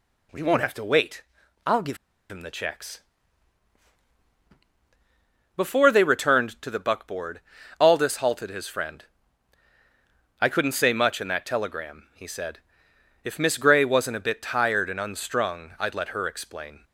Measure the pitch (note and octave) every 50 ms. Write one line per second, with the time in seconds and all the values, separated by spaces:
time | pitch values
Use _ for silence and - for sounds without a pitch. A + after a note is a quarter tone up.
0 | _ _ _ _ _ _ - B2 D#3 D#3 E3+ C3+ - C3 - - A2 G2+ C#3 D#3
1 | G2+ - - - _ _ _ _ _ _ _ _ _ - G#3+ A#3+ F#3 C#3+ B2+ -
2 | _ _ _ _ _ _ G2+ F2+ E2+ E2 - - - D#2+ - _ - - - -
3 | _ _ _ _ _ _ _ _ _ _ _ _ _ _ _ _ _ _ _ _
4 | _ _ _ _ _ _ _ _ _ _ _ _ _ _ _ _ _ _ _ _
5 | _ _ _ _ _ _ _ _ _ _ _ - F#3+ - - C4+ C#4 C#4 A3 G#3+
6 | F#3+ D#3 B2+ - - D3 C3+ B2+ A#2+ A2+ - _ - C3+ A2 G#2+ F#2 A2+ A2 -
7 | - - G2 F#2 F2 E2 F2 - _ _ - - - - - _ D3+ D#3+ E3+ D3
8 | D3 C#3 - - C3+ B2 A#2 - A#2 F#2 G2 G2 - - - G2+ E2 D#2 D#2 D#2
9 | - _ _ _ _ _ _ _ _ _ _ _ _ _ _ _ _ _ _ _
10 | _ _ _ _ _ _ _ _ A#2 C3 - E3+ D3 C#3 C3 - C#3+ B2+ A#2 A2+
11 | A#2+ A#2 - - G#2+ F#2 F#2 F2 - - B2+ A2+ G#2 F#2+ E2 D#2+ D#2+ D2+ D2 D#2
12 | _ _ _ _ F#2 - - - F2 D#2+ D#2 - _ _ _ _ _ _ _ _
13 | _ _ _ _ _ B2 - - D#3 D#3+ - B2+ B2 D3 D3 C#3+ C#3 B2 B2+ C3
14 | A#2+ C3 A2+ G#2+ F#2+ A2+ G#2+ - - - - A#2+ A#2+ A#2 A2 G#2 F#2+ F2+ F#2+ F#2+
15 | G2+ G#2 G2 - - - - B2 A2+ F#2 F2 E2+ D#2+ D#2+ F#2 - G#2+ G#2+ - G2
16 | F2+ - - G#2 F#2 E2+ - - - _ - D#2+ D2+ D2+ D2 C#2+ _ _